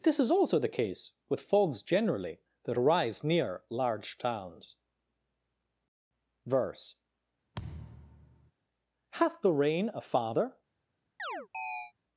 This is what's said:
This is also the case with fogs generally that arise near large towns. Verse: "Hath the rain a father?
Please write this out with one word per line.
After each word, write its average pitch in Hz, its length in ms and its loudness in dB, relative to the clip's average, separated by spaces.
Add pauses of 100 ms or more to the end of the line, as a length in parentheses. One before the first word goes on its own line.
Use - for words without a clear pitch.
This 311 160 4
is 247 120 2
also 349 260 4
the - 180 0
case - 380 -4 (160)
with 139 100 -2
fogs 185 440 2
generally 131 560 -2 (240)
that 123 160 0
arise 135 460 2
near 147 460 0
large 117 480 -4
towns. 98 600 -8 (1700)
Verse: 120 500 -2 (2250)
"Hath - 300 0
the 190 120 4
rain 156 400 2
a 127 80 -8
father? 127 560 0 (1600)